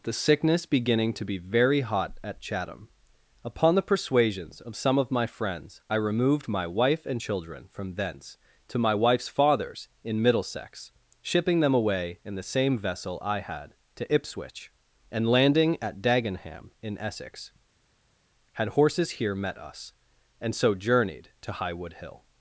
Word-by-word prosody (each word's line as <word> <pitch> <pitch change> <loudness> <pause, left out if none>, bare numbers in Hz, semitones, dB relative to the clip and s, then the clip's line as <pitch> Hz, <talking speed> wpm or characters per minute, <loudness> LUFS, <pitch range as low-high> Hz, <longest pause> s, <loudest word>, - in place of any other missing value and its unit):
The 115 - -4
sickness 160 +7 +3
beginning 120 -6 +2
to 105 - -7
be 100 0 -4
very 120 +10 +3
hot 110 -7 -3
at - - -9
Chatham, - - -7 0.5
upon 165 +2 +3
the 195 - +4
persuasions 115 - +1
of 115 -2 -13
some 130 +6 +2
of 135 -2 +1
my 120 -2 +1
friends 95 -9 -7
I - - +2
removed 125 +7 +1
my 95 -6 -2
wife 130 - +1
and 125 -4 -4
children 95 -8 -6
from 95 -2 -10
thence 90 -9 -7 0.3
to 125 - -3
my 110 -2 +3
wife's 120 +3 +3
father's 145 0 +1 0.2
in 110 -1 -2
Middlesex, 120 0 -1 0.3
shipping 175 0 +2
them 145 -4 +4
away 95 -7 0
in 100 - -10
the 95 - -7
same 130 +3 +1
vessel 90 -2 -5
I 105 -1 -2
had - - -11 0.2
to - - -1
Ipswich, - - -4 0.4
and 115 0 -1
landing 140 +7 +5
at 105 -3 -7
Dagenham 115 -5 -1
in 105 -2 -8
Essex, 110 -1 -9 1.0
had - - -3
horses 150 +3 +3
here 105 -5 -3
met 95 -1 -5
us, - - -14 0.5
and - - -3
so 100 - +2
journeyed 115 +1 +1
to - - -8
Highwood 85 -1 -7
Hill. - - -16
115 Hz, 160 wpm, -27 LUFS, 100-135 Hz, 1.0 s, landing